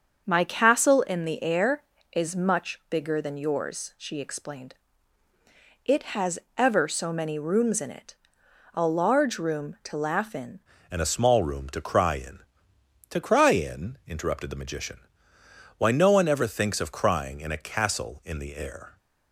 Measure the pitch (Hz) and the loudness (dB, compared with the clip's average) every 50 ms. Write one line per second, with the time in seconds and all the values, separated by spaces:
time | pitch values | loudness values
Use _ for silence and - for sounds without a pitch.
0 | _ _ _ _ _ 208 175 175 180 - - - 226 226 240 240 - 294 269 269 | _ _ _ _ _ 0 2 2 2 0 0 4 6 6 6 6 6 6 6 6
1 | - - 185 175 165 160 156 - - 165 165 175 196 240 285 294 _ _ _ _ | 4 2 -2 -4 -2 -4 -4 -4 -2 -2 0 2 2 2 0 -2 _ _ _ _
2 | _ _ - 165 170 156 185 185 180 190 185 170 - - - _ _ _ - 160 | _ _ -2 -2 -2 -2 -2 -2 0 2 2 0 -2 -6 -14 _ _ _ -4 -4
3 | 143 156 156 151 147 147 143 143 143 151 147 131 82 71 - - - - _ _ | -2 -2 -4 -4 -4 -6 -8 -4 -2 -2 -2 -2 -4 -6 -8 -10 -12 -12 _ _
4 | - - 160 147 131 - - - _ 147 147 131 131 - - _ _ _ _ _ | -14 -10 -8 -8 -8 -8 -10 -12 _ -12 -12 -12 -14 -18 -20 _ _ _ _ _
5 | _ _ _ _ _ _ _ _ _ _ _ _ _ _ _ _ _ - 269 294 | _ _ _ _ _ _ _ _ _ _ _ _ _ _ _ _ _ 2 2 2
6 | - - - 220 190 180 170 - _ _ _ - 247 262 214 180 147 156 - - | 0 -6 -4 -2 -2 -2 -2 -4 _ _ _ 2 2 4 4 4 2 2 -4 -6
7 | 185 165 165 165 160 156 151 151 147 160 185 220 240 233 202 - 143 123 - - | -4 -4 -4 -4 -4 -4 -6 -6 -4 0 0 2 2 2 0 -2 -4 -8 -12 -16
8 | _ - - _ _ _ _ _ _ _ _ _ _ - - 165 170 160 160 170 | _ -20 -20 _ _ _ _ _ _ _ _ _ _ -10 -4 0 0 0 2 2
9 | 175 202 254 285 302 247 - - 165 160 156 151 147 147 - _ _ - - 151 | 2 4 4 4 2 0 -2 -4 -4 -4 -4 -4 -6 -10 -14 _ _ -10 -6 -4
10 | 151 151 160 190 214 220 - 143 123 120 120 - _ _ _ _ _ _ 92 85 | -4 -2 -2 -2 -4 -4 -10 -12 -12 -12 -16 -20 _ _ _ _ _ _ -4 -2
11 | 78 - - - 117 127 123 113 87 73 69 69 67 67 - 80 - - - 104 | -2 -2 0 2 4 6 6 4 2 0 -4 -6 -8 -8 -8 -10 -8 2 2 4
12 | 92 85 73 67 64 - - - - _ _ _ _ _ _ _ _ _ _ _ | 4 4 0 -2 -8 -12 -18 -20 -20 _ _ _ _ _ _ _ _ _ _ _
13 | - _ - 175 - - 220 277 311 285 180 98 73 65 62 65 80 120 135 - | -20 _ -6 -6 0 2 4 6 6 6 4 2 0 -4 -6 -8 -8 -10 -10 -14
14 | _ - 85 78 - 82 71 - 73 71 69 69 69 67 73 69 - - - - | _ -10 -8 -4 -2 -4 -2 -4 -6 -8 -8 -8 -8 -8 -8 -8 -8 -10 -12 -16
15 | _ _ _ _ _ _ _ _ _ - - - - - _ _ 104 110 120 143 | _ _ _ _ _ _ _ _ _ -20 -20 -20 -20 -20 _ _ 2 2 6 6
16 | 180 196 202 196 180 156 143 131 127 104 - - 104 107 98 - 87 - - - | 6 8 8 6 6 4 2 2 0 -2 0 0 0 0 0 -2 -4 -6 -4 2
17 | - 107 90 76 69 67 69 73 76 78 78 76 _ - - 110 107 104 - - | 2 2 2 2 -2 -6 -10 -8 -6 -6 -6 -6 _ -6 -2 -2 -2 0 -2 -4
18 | 60 57 60 - _ 82 80 73 71 71 71 73 76 67 - - - - - _ | -6 -10 -10 -14 _ -8 -8 -8 -8 -10 -8 -8 -10 -10 -10 -14 -18 -20 -20 _
19 | _ _ _ _ _ _ | _ _ _ _ _ _